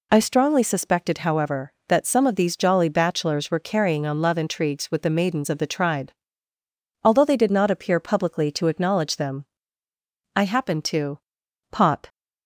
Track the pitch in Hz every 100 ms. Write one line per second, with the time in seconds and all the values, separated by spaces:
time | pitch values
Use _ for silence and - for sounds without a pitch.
0 | _ 220 - 254 277 294 226 190 - 175
1 | - 160 170 156 147 139 139 _ - 170
2 | - 247 269 196 175 - 185 185 170 160
3 | 165 - 165 147 - 165 - 214 202 151
4 | 151 151 165 165 160 - 151 143 - 160
5 | 165 160 180 160 147 147 151 - 175 147
6 | 135 _ _ _ _ _ _ _ _ _
7 | 220 226 294 262 214 196 202 180 - 170
8 | - 208 175 - 151 - 165 156 180 196
9 | 151 - 143 135 139 _ _ _ _ _
10 | _ _ _ - 196 247 - 156 - 160
11 | 143 147 _ _ _ _ _ - 180 139
12 | - _ _ _